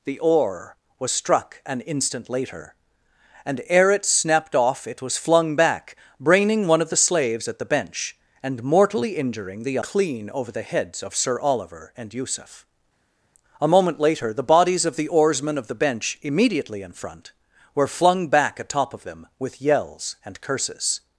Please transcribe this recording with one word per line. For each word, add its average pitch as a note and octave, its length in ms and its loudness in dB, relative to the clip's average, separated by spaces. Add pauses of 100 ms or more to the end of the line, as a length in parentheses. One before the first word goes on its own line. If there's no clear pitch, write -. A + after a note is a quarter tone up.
The C#3 140 -8
oar C3 560 0 (220)
was B2+ 140 -6
struck - 560 0
an C3 160 -6
instant B2+ 480 -6
later A#2+ 460 -8 (680)
and C3+ 220 -6
ere F#3 240 6
it G3+ 140 0
snapped D#3 500 0
off C3 320 2
it A#2 140 -12
was B2+ 160 -6
flung D#3+ 400 4
back, D3 400 0 (240)
braining G3+ 460 4
one D#3+ 160 4
of D#3+ 80 -4
the F3 60 -2
slaves B2 520 0
at A2 100 -10
the B2 60 -6
bench - 520 -4 (260)
and C3 200 -6
mortally G3+ 540 2
injuring A2+ 460 -6
the C3 180 -4
clean B2 520 -4
over A#2+ 200 -6
the A2 120 -8
heads G#2 380 -6
of G2 140 -10
Sir B2+ 240 -2
Oliver F#2 560 -4
and A2 160 -12
Yusuf. A2+ 540 -10 (960)
A D3+ 60 2
moment E3+ 320 4
later D3 340 0
the B2+ 100 -6
bodies E3+ 420 4
of D#3 100 -2
the D3+ 140 -4
oarsmen D3+ 480 2
of C3 100 -8
the B2+ 80 -8
bench A#2+ 460 -2
immediately D3+ 600 0
in F#2 120 -14
front E2 400 -14 (400)
were C#3 160 2
flung F3+ 400 2
back C#3 300 2
atop C3+ 340 -4
of A2 100 -16
them E2 240 -14 (100)
with B2+ 240 -8
yells A2 540 0 (100)
and F#2+ 140 -14
curses. - 600 -6 (180)